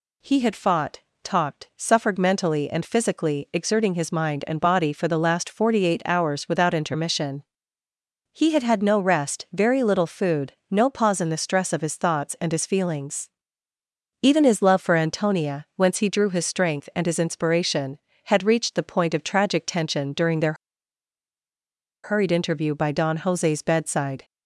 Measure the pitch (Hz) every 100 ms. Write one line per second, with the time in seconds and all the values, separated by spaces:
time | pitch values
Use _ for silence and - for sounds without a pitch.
0 | _ _ - 277 233 - 202 170 143 -
1 | _ _ - 185 143 - - _ - 226
2 | 226 190 185 190 175 151 143 165 - 240
3 | 220 180 160 147 - 175 - 220 214 175
4 | 160 165 160 143 - 156 175 185 156 147
5 | 165 165 165 170 - - 220 226 180 170
6 | - 175 160 147 - 170 175 170 151 156
7 | 165 - 143 139 _ _ _ _ _ _
8 | _ _ _ - 311 311 240 220 202 208
9 | 190 165 143 - - 175 220 269 226 190
10 | 165 - 190 151 135 _ _ 196 262 -
11 | 220 196 165 160 - 190 185 156 156 -
12 | 180 156 147 - 170 160 - 190 180 151
13 | 139 - - _ _ _ _ _ _ _
14 | _ _ 262 302 285 214 190 190 - 165
15 | 160 - 208 190 147 139 - - 185 -
16 | 202 202 208 175 - - 180 143 - -
17 | 170 165 165 - 165 170 180 151 135 139
18 | _ _ - 202 190 233 - - - -
19 | 170 160 - 196 185 165 - 175 156 -
20 | 139 147 170 160 156 156 _ _ _ _
21 | _ _ _ _ _ _ _ _ _ _
22 | - 208 190 175 170 151 156 147 151 147
23 | 160 160 185 180 165 151 - 165 156 160
24 | 139 135 - _